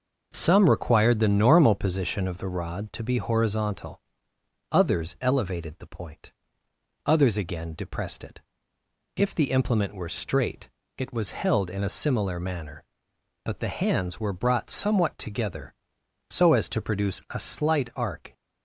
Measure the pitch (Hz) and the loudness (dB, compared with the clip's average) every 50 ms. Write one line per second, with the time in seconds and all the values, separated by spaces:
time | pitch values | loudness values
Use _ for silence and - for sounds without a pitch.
0 | _ _ _ _ _ _ - - - - 180 208 208 147 113 - - - 120 107 | _ _ _ _ _ _ -2 0 2 4 4 6 6 6 4 2 2 2 4 4
1 | 107 117 120 107 110 101 101 101 104 120 151 175 151 117 101 - - 98 87 95 | 4 4 4 4 2 2 4 4 6 6 6 8 6 6 4 2 0 -2 0 -2
2 | 90 - - 101 92 92 87 - - 95 90 90 85 85 85 95 107 107 - - | -4 -2 -2 -2 -2 -2 -2 -4 -6 -4 -4 -4 -4 -4 -6 -6 -8 -8 -8 -8
3 | 113 117 127 120 - - 113 113 113 107 101 110 107 104 101 - - - - _ | -4 -2 -2 -2 0 0 2 2 2 2 0 -2 -2 -2 -4 -4 -8 -12 -12 _
4 | _ _ _ _ _ _ _ _ _ _ _ _ _ _ - 175 196 147 104 85 | _ _ _ _ _ _ _ _ _ _ _ _ _ _ 2 2 4 4 2 0
5 | 82 85 - - 131 127 135 135 104 90 92 85 80 78 78 _ - - - - | 0 -4 -6 -2 0 0 0 0 0 -2 -4 -4 -4 -8 -10 _ -16 -16 -10 -10
6 | 87 80 78 _ - - _ _ _ _ _ _ _ _ _ _ _ _ _ _ | -10 -10 -10 _ -20 -20 _ _ _ _ _ _ _ _ _ _ _ _ _ _
7 | _ - 156 156 143 120 95 104 92 85 90 82 85 82 80 - 101 - - - | _ 2 4 4 4 4 4 0 -4 -4 -6 -6 -6 -8 -6 -8 -8 -6 -4 -6
8 | 98 - - - - - - - _ _ _ _ _ _ _ _ _ _ _ _ | -6 -6 -6 -10 -10 -16 -16 -20 _ _ _ _ _ _ _ _ _ _ _ _
9 | _ _ _ - 196 - - - 147 - 131 131 127 - 120 107 101 - - 95 | _ _ _ -2 -2 0 2 0 0 2 2 0 2 2 2 0 0 -2 -4 -8
10 | 87 82 - - - - - 135 123 - - - - - _ _ _ _ _ - | -6 -4 -4 -4 -2 0 0 0 0 0 -4 -8 -18 -20 _ _ _ _ _ -8
11 | 131 - - 117 104 - - - - 190 143 107 95 90 95 98 101 95 - - | -8 -4 -4 -4 -4 -4 -4 -2 0 2 2 2 0 -2 -4 -4 -2 -2 -2 0
12 | - 156 131 110 101 95 87 85 87 92 90 85 78 73 71 - _ _ _ _ | 0 0 0 0 0 -2 -4 -4 -4 -4 -6 -6 -8 -10 -14 -16 _ _ _ _
13 | _ _ _ _ _ _ _ _ _ 113 104 - 117 104 - - 185 220 165 107 | _ _ _ _ _ _ _ _ _ -6 -6 -4 -6 -6 -4 -2 -2 0 0 0
14 | 92 90 - - 110 101 95 92 - 123 127 117 - - - - - 208 220 196 | -2 -4 -4 -4 -4 -4 -4 -2 0 0 0 0 -2 -2 -4 -2 0 0 2 2
15 | 175 - _ - - 110 101 - 113 101 - 76 - - _ _ _ _ _ _ | 0 0 _ -8 -10 -6 -4 -4 -4 -4 -4 -8 -12 -12 _ _ _ _ _ _
16 | _ _ _ _ _ _ - - 180 170 143 117 101 - - 110 - - 107 95 | _ _ _ _ _ _ 0 4 4 6 6 4 2 0 -4 -4 -2 -2 -2 0
17 | 104 98 92 - _ _ - - - - - - 147 156 160 151 123 - _ - | 0 0 -2 -4 _ _ -6 -4 -2 -2 -2 0 0 0 0 0 -2 -4 _ -4
18 | 120 101 78 - _ - _ _ _ _ _ _ | -4 -4 -6 -8 _ -20 _ _ _ _ _ _